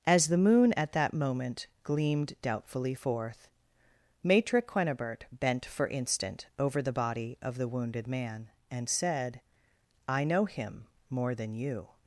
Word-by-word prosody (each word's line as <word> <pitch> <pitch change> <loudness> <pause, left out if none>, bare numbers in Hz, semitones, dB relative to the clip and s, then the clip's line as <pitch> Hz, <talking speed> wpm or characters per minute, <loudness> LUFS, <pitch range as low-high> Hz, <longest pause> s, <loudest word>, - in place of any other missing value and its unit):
As 170 -2 +8
the 175 +2 +3
moon 230 +5 +8
at 155 -4 -1
that 155 -2 +2
moment 130 -5 -2 0.2
gleamed 150 +2 0
doubtfully 130 +4 -3
forth, 115 -3 -5 0.7
Maitre 225 +6 +6
Quennebert 145 - -2
bent 125 0 -1
for 140 - -1
instant 125 -8 -2
over 140 +1 +1
the 135 0 -2
body 115 -1 -3
of 130 -1 -6
the 125 -1 -1
wounded 120 -1 -4
man, 115 -4 -5 0.2
and 120 -2 -6
said: 130 -9 0 0.7
"I 135 +2 +1
know 180 +7 +3
him 115 - -9 0.2
more 125 -1 -1
than 110 -2 -6
you. 120 -2 -5
130 Hz, 145 wpm, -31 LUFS, 120-150 Hz, 0.7 s, As